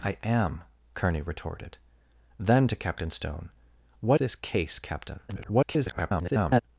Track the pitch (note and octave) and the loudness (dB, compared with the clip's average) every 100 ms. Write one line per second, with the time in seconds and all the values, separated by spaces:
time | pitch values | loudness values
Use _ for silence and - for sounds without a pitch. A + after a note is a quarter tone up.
0 | G2 F#2+ A2 A#2 F#2 D2+ - _ _ - | -4 -4 0 2 2 -2 -14 _ _ -2
1 | F#2 D#2+ D2+ D#2 F2 E2+ - - _ _ | 0 0 -4 -8 -8 -10 -14 -16 _ _
2 | _ _ _ - A2 B2+ B2+ - - - | _ _ _ -4 4 6 6 2 -4 -4
3 | D#2+ - D#2+ D#2 E2 - - _ _ _ | -6 -4 -6 -6 -12 -18 -20 _ _ _
4 | G#2+ C#3+ B2 - - G#2 D#2 - - D2+ | 2 2 2 -2 -2 -2 0 -4 -6 -8
5 | - - - F#2 - A2 D3 D#3 C3 - | -8 -12 -10 -10 0 2 4 0 -2 -2
6 | E2 F#2 F2 B2 E2+ - _ | -2 -2 0 0 4 2 _